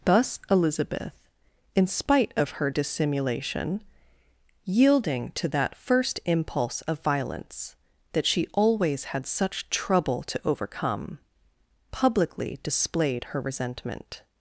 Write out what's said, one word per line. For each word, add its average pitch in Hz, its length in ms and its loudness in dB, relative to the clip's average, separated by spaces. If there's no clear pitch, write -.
Thus 208 340 4
Elizabeth, 160 640 0
in 190 120 4
spite - 480 2
of 147 160 0
her 139 200 -2
dissimulation, 139 1120 -2
yielding 202 680 4
to - 160 -4
that 143 260 -2
first - 500 0
impulse 156 580 0
of 160 180 -4
violence - 760 -4
that 156 120 0
she - 280 0
always 202 520 2
had - 220 -6
such - 420 -4
trouble 160 540 0
to - 220 -6
overcome, 117 760 -2
publicly - 720 0
displayed 143 640 -2
her - 160 -4
resentment. 127 840 -8